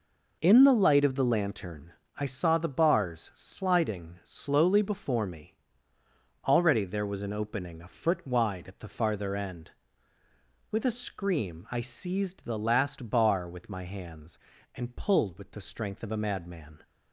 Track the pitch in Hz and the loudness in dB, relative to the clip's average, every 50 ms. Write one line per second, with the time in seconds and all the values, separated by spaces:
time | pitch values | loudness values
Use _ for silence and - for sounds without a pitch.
0 | _ _ _ _ _ _ _ _ - 175 214 254 269 277 254 220 190 160 143 143 | _ _ _ _ _ _ _ _ 4 8 8 10 10 8 8 6 4 6 6 6
1 | 139 139 131 135 131 123 117 107 101 101 98 - - 90 82 73 71 87 - _ | 4 4 2 2 2 2 2 2 0 -2 -4 -6 -8 -8 -10 -10 -14 -18 -20 _
2 | _ _ _ - 147 135 - - - 165 160 165 160 156 131 165 160 156 135 110 | _ _ _ -6 -6 -6 -4 0 0 2 2 2 0 -2 0 2 4 4 4 4
3 | 98 87 82 80 - - _ - - - - - 190 185 180 175 165 120 101 87 | 2 -2 -6 -10 -14 -16 _ -16 -14 -14 -10 -4 0 2 2 2 2 0 -2 -6
4 | 82 80 90 90 _ - - - - - 139 147 165 185 190 208 208 185 202 - | -8 -14 -16 -18 _ -16 -16 -10 -4 0 4 4 4 6 4 2 2 2 -4 -6
5 | - - 127 117 107 95 85 78 76 - _ _ _ _ _ _ _ _ _ _ | -2 -2 0 0 0 -2 -4 -10 -14 -18 _ _ _ _ _ _ _ _ _ _
6 | _ _ _ _ _ _ _ _ - - 139 170 175 170 135 113 98 87 98 104 | _ _ _ _ _ _ _ _ 0 2 2 4 4 4 2 2 0 0 -2 -2
7 | 104 101 101 98 101 98 104 104 107 - - 101 92 87 82 82 85 87 - - | -2 -2 -2 -4 -4 -4 -2 -4 -4 -4 -4 -6 -6 -6 -10 -12 -16 -18 -18 -2
8 | - 160 180 - - 135 123 120 117 107 98 90 80 - - _ - 98 - - | -2 -2 -2 -2 -4 -2 0 0 0 0 -2 -6 -10 -14 -14 _ -14 -14 -4 -2
9 | 117 110 107 95 101 98 98 101 101 95 90 82 80 - _ _ _ _ _ _ | 0 0 0 -2 -2 -4 -2 -2 -4 -6 -8 -10 -14 -18 _ _ _ _ _ _
10 | _ _ _ _ _ _ _ _ _ _ _ _ _ _ - 220 214 254 214 - | _ _ _ _ _ _ _ _ _ _ _ _ _ _ -4 -2 0 -2 -2 -2
11 | - - - - 196 196 185 143 104 90 82 82 98 - - 123 120 - - - | -8 -10 -8 -4 -2 0 0 0 -2 -2 -6 -10 -10 -6 -6 -6 -4 -6 -10 -8
12 | - 175 185 196 202 180 - - - 117 113 107 107 110 120 127 139 139 - - | -6 -4 -2 -2 -2 -4 -6 -10 -6 -6 -4 -2 0 2 2 2 2 0 -4 -10
13 | 127 104 127 120 113 110 101 92 87 87 87 90 - - 98 92 90 87 101 98 | -8 0 2 4 4 4 4 2 -2 -6 -10 -10 -10 -8 -8 -8 -6 -6 -8 -8
14 | 90 85 82 78 76 78 - _ _ _ - - _ _ _ - 123 123 - - | -8 -10 -12 -14 -16 -18 -20 _ _ _ -20 -20 _ _ _ -8 -8 -6 -6 -6
15 | - - 202 165 117 95 87 - 95 - - 107 - - - - 113 101 98 - | 0 2 2 2 2 0 -6 -12 -14 -10 -10 -12 -10 -10 -6 -4 -4 -4 -4 -6
16 | - 101 110 107 107 104 101 92 85 87 87 82 76 76 76 73 - _ _ _ | -6 -4 -2 -2 -2 -2 -2 -4 -4 -8 -12 -12 -12 -14 -18 -20 -20 _ _ _
17 | _ _ | _ _